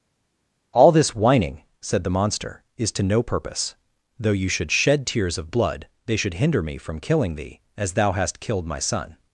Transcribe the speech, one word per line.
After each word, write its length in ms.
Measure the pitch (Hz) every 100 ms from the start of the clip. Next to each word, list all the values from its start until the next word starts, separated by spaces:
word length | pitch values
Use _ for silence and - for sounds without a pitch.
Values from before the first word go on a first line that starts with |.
| _ _ _ _ _ _ _
"All 160 | 120 156
this 240 | 160 143
whining," 480 | 101 110 135 76 71 _ _
said 220 | - 104
the 80 | 90
monster, 540 | 92 104 - - - _ -
"is 140 | 110
to 100 | -
no 180 | 98 110
purpose; 540 | 113 87 - - - - _ _ _ -
though 140 | 107
you 160 | 101 95
should 240 | - 80
shed 340 | - 147 147 123
tears 320 | 120 90 85
of 140 | 80
blood, 340 | 120 95 73 - _ -
they 100 | 110
should 180 | 101
hinder 280 | 85 147 131
me 160 | 78 69
from 200 | - 78
killing 380 | - 160 98 76
thee, 240 | 65 - _ -
as 160 | 101
thou 180 | 95 104
hast 300 | 92 87 -
killed 260 | - 101 80
my 140 | 73
son." 340 | - 107 - - _